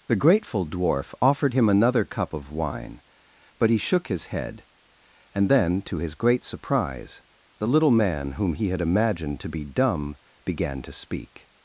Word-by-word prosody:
The 120 - +3
grateful 140 - +3
dwarf 80 -4 -2
offered 140 +1 +3
him 120 -4 +3
another 115 +3 +4
cup - - -5
of 70 -2 -8
wine, 75 -1 -5 0.6
but 115 - +4
he 115 - +4
shook 180 - 0
his 90 -6 -3
head, - - -6 0.7
and 100 -1 +2
then, 95 -8 +3
to - - -6
his 80 -3 -4
great 120 +6 +2
surprise, - - -3 0.4
the 105 - -2
little 155 +3 +5
man 85 - +2
whom 95 -3 -1
he 105 -3 -1
had 90 -1 -2
imagined 85 - 0
to - - -7
be 80 -1 -5
dumb 75 +1 -1 0.3
began 70 -2 -3
to - - -11
speak. - - -9
95 Hz, 170 wpm, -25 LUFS, 80-115 Hz, 0.7 s, little